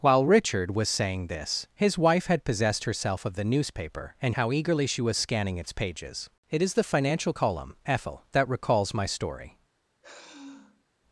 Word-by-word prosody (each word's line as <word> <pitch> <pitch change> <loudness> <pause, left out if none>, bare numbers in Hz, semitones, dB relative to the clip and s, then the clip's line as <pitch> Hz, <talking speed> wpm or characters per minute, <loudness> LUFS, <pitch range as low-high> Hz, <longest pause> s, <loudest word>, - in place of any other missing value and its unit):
While 135 -2 +6
Richard 105 - +4
was 110 -1 +1
saying 95 -2 -1
this, - - -3
his 205 -2 +3
wife 170 +1 +4
had 175 -6 +1
possessed 110 -5 0
herself 100 -3 -2
of 95 - -5
the 105 - -4
newspaper, 130 +7 -3
and 125 -3 0
how 115 +1 0
eagerly 155 -1 +1
she 125 +1 -1
was 115 -2 +1
scanning 100 -6 -1
its 85 - -8
pages. - - -7 0.2
"It 155 +3 0
is 190 -1 +2
the 225 -1 +1
financial 155 +3 +1
column, 75 - -2
Ethel, - - -3
that 135 -1 +3
recalls 110 -5 0
my 100 -3 -1
story." - - -6
125 Hz, 165 wpm, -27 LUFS, 100-155 Hz, 0.2 s, While